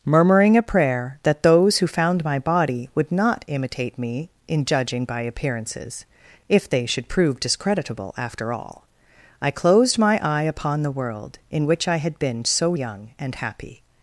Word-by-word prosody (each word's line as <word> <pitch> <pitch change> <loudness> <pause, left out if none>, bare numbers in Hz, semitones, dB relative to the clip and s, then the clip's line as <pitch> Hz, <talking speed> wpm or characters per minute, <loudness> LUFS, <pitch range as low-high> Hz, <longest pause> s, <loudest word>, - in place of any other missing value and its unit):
Murmuring 190 +8 +6
a 235 - +5
prayer 135 - 0
that 150 0 +1
those 175 +5 +7
who 185 - +2
found 170 +1 0
my 145 -3 -2
body 135 -5 -1
would 155 +1 -1
not 210 +7 0
imitate 130 -3 -6
me 125 +7 -6 0.2
in 155 -3 -1
judging 125 -1 -1
by 120 -1 -6
appearances, 120 -1 -7 0.4
if 205 -2 +3
they 125 -3 -1
should 120 +1 -3
prove 150 -9 +1
discreditable 125 - -2
after 115 -1 -6
all, 120 - -11 0.5
I 140 - 0
closed 225 - +4
my 215 0 +4
eye 150 0 0
upon 150 -1 -3
the 145 -1 -2
world 120 -6 -8
in 150 -2 -1
which 165 +2 +1
I 170 -1 +1
had 165 0 -5
been 120 -6 -4
so 170 +6 +2
young 110 - -6
and 130 -4 -7
happy. - - -10
145 Hz, 170 wpm, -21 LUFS, 125-170 Hz, 0.5 s, those